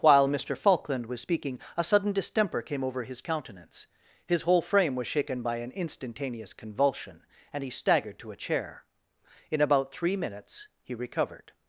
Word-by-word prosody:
While 140 -3 +8
Mister 140 0 0
Falkland 150 - +2
was 120 0 -1
speaking 140 -5 -1 0.2
a 170 - +1
sudden 205 +3 +5
distemper 200 0 +2
came 140 -4 -4
over 130 -1 -3
his 130 +1 -2
countenance, 130 - -5 0.4
his 175 -1 +2
whole 175 0 +5
frame 180 -10 +3
was 125 -1 -3
shaken 130 -4 -1
by 120 0 -2
an 120 +2 -7
instantaneous 130 - -3
convulsion, 125 +6 -2 0.3
and 145 -1 -5
he - - -6
staggered - - +2
to - - -11
a - - -14
chair. - - -4 0.7
In 155 - 0
about 140 -2 +3
three 180 +2 -1
minutes 190 - -3
he 125 - -7
recovered. 120 +1 -4
140 Hz, 170 wpm, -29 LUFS, 125-170 Hz, 0.7 s, While